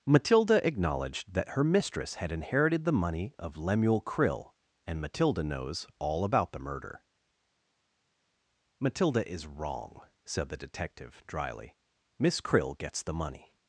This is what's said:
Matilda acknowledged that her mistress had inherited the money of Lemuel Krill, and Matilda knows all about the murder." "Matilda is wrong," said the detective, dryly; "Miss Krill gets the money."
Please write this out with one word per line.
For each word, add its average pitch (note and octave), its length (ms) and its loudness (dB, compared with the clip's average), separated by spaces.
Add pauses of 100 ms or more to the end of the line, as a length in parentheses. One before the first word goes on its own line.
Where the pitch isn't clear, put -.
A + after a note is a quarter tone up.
Matilda G#3+ 600 6
acknowledged D#2+ 680 -2
that - 140 0
her C3+ 140 0
mistress - 520 0
had E2 160 -4
inherited D3+ 540 0
the E3+ 60 2
money F2 460 0
of D#2+ 180 -10
Lemuel G#2+ 460 2
Krill, F2+ 520 0 (340)
and E2 120 -4
Matilda E2+ 440 0
knows C#2+ 420 -4 (140)
all D#2 240 -2
about G2+ 300 2
the C#2 60 -10
murder." C#2 440 -10 (1800)
"Matilda C3+ 500 2
is E2 160 -8
wrong," C#2+ 540 -8 (240)
said - 240 -4
the D2 80 -8
detective, - 720 -12
dryly; B1 500 -8 (420)
"Miss - 220 2
Krill D2 380 2
gets - 240 -8
the D#2+ 100 -4
money." D#2 440 -6 (140)